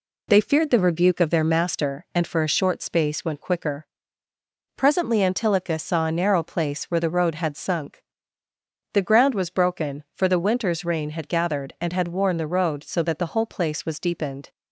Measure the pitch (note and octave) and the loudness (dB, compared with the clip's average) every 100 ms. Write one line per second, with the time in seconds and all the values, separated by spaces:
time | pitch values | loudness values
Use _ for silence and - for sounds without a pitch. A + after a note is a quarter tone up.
0 | _ _ - G#3 - C#4+ D#4 A#3 F3+ E3 | _ _ 4 4 4 0 4 4 2 4
1 | F3+ F3 D#3+ D#3+ D#3+ D#3+ F3 - C#3+ C#3 | 2 2 0 2 2 0 -2 -2 -4 -4
2 | _ F3 E3+ E3 D#3 - F#3 - - E3+ | _ -4 -2 -2 0 0 0 -2 -2 0
3 | D3+ D3+ E3+ D3 - F3+ D#3 C#3+ - _ | 0 -2 -6 -6 -4 -2 -2 -6 -12 _
4 | _ _ _ _ _ _ _ - C#4 D4+ | _ _ _ _ _ _ _ 0 0 2
5 | C#4 A3 F#3+ F#3 A3 G3 - D#3+ - E3+ | 0 2 2 0 0 0 0 -6 -2 -2
6 | D#3+ E3 G3 F#3 D#3+ - D3+ C#3+ - E3+ | 0 0 2 0 0 -2 -2 -4 -2 0
7 | D#3+ F3 F3 D#3 E3 C#3+ - E3+ C#3+ _ | 0 0 0 0 -4 -4 -4 -4 -4 _
8 | _ _ _ _ _ _ _ _ _ G3+ | _ _ _ _ _ _ _ _ _ -2
9 | F#3 A3 C#4 A3 F3+ - F3+ - D3+ C#3 | 4 4 4 0 -2 0 0 0 -6 -6
10 | - - F#3 F3+ F#3 B3 F#3+ E3+ E3+ E3 | -14 -4 0 2 0 0 -2 -2 -2 -2
11 | D3+ D#3+ D3+ E3 E3+ C#3+ C#3 - F3 F3+ | -4 -6 -4 -2 0 -2 -6 -6 -4 -2
12 | F3 F3+ G3 E3+ D#3 F3+ F3 D3 - - | -2 0 0 0 -2 0 0 -2 -4 -2
13 | E3 D#3 E3 A3 A3+ - D#3+ D3+ - D3+ | -2 -2 -2 -2 -4 -2 -2 -2 -6 -4
14 | F3 E3+ C#3+ C3+ - _ _ | -4 -2 -6 -6 -14 _ _